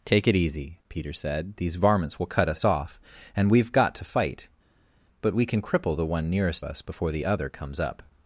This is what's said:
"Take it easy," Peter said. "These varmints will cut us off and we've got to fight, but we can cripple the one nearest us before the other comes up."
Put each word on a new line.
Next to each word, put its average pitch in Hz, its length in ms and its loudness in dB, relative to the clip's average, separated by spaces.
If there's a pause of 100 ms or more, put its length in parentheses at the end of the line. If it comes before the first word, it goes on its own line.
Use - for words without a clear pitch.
"Take 104 220 4
it 107 80 4
easy," 80 440 0 (100)
Peter 76 240 -8
said. 78 440 -6
"These 85 180 -4
varmints 95 440 2
will 87 60 0
cut 85 240 0
us 78 160 -2
off 76 340 0 (360)
and 101 160 4
we've 117 200 4
got 123 240 2
to - 80 -10
fight, - 440 -4 (760)
but 107 120 0
we 117 120 2
can 110 160 0
cripple 90 340 -2
the 82 100 -2
one 82 240 -2
nearest 92 340 0
us 73 180 -10
before 85 300 -4
the 76 140 -4
other 80 240 -2
comes 71 300 -10
up." 71 220 -6 (240)